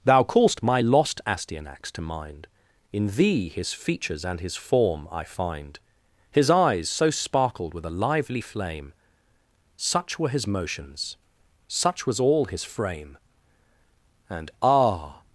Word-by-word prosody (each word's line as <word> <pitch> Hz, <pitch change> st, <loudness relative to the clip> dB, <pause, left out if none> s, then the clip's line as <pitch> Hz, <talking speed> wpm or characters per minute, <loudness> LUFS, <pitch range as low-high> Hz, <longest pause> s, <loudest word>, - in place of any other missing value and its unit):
Thou 130 Hz, -1 st, +8 dB
call'st 220 Hz, -, +4 dB
my 125 Hz, +2 st, +3 dB
lost 135 Hz, +6 st, +4 dB
Astyanax 75 Hz, -3 st, -6 dB
to -, -, -10 dB
mind; 75 Hz, -2 st, -10 dB, 0.5 s
In 105 Hz, 0 st, -1 dB
thee 105 Hz, -, +2 dB
his -, -, -5 dB
features 75 Hz, -, -4 dB
and 90 Hz, -2 st, -5 dB
his 90 Hz, -1 st, -6 dB
form 80 Hz, +1 st, +1 dB
I 85 Hz, -2 st, -7 dB
find: 75 Hz, -6 st, -7 dB, 0.5 s
His 145 Hz, +1 st, +4 dB
eyes 175 Hz, -1 st, +5 dB
so 160 Hz, -1 st, +3 dB
sparkled 130 Hz, -, -1 dB
with 85 Hz, -, -10 dB
a 85 Hz, 0 st, -8 dB
lively 125 Hz, +3 st, 0 dB
flame; 80 Hz, -10 st, -8 dB, 0.8 s
Such 175 Hz, 0 st, -1 dB
were 160 Hz, -2 st, 0 dB
his 130 Hz, -6 st, -2 dB
motions; 80 Hz, -7 st, -5 dB, 0.5 s
such 180 Hz, +1 st, 0 dB
was 130 Hz, 0 st, -1 dB
all 145 Hz, +4 st, +4 dB
his -, -, -6 dB
frame; 75 Hz, -, -7 dB, 1.1 s
And 80 Hz, -2 st, -10 dB
ah! 105 Hz, -, +3 dB
100 Hz, 135 wpm, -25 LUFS, -, 1.1 s, Thou